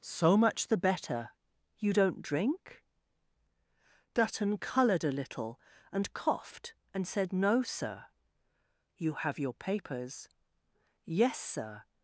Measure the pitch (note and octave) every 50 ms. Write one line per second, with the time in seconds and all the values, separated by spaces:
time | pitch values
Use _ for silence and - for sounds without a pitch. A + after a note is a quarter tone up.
0 | - - - - E3+ E3 F#3+ G#3+ A3+ A3 - - - - A3+ F3+ - F#3 F#3+ -
1 | - - C3+ A#2 A#2 A2+ _ _ _ _ _ _ _ _ _ _ G#3+ G3+ G3 G#3
2 | G3 F#3+ - - D#3+ - D3+ D3 F#3+ B3+ E4+ - _ - - - _ _ _ _
3 | _ _ _ _ _ _ _ _ _ _ _ _ _ _ _ _ _ _ _ _
4 | _ _ _ - A3+ G#3 - - G#3 G3+ G#3 G3 - - - C4 B3+ A#3 G3 E3
5 | - D3 C3+ C#3 C3+ - - - A2 A2+ A2+ _ _ _ - - _ - - G3
6 | G3+ - _ - - D#4+ - - - - - - - - - _ _ _ - F#3+
7 | F#3 - - G#3 F#3+ F3+ G3 F#3 F#3+ G3+ A3 C4 A#3+ - - - - G#2+ G2 G2+
8 | - - _ _ _ _ _ _ _ _ _ _ _ _ _ _ _ _ _ _
9 | E3 D#3 D3 - - D#3 C3+ - C#3 B2+ A#2 _ - F#3+ G3 G#3 _ - C#3 B2
10 | B2+ B2+ - - - _ _ _ _ _ _ _ _ _ _ _ _ _ _ _
11 | _ - D#3+ F3+ A#3 C4 - - - - - - A2 A2 G#2+ G#2 - _ _ _